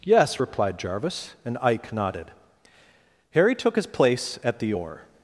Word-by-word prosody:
"Yes," 200 -9 +5
replied 100 -8 -1
Jarvis, - - -5
and 120 +1 -5
Ike 115 -3 0
nodded. 100 -3 -4 1.0
Harry 215 +11 +5
took 235 -1 0
his 215 -6 +1
place 125 0 +2
at 120 -2 -1
the 110 -2 -1
oar. 80 -5 -7
120 Hz, 150 wpm, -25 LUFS, 105-165 Hz, 1.0 s, Yes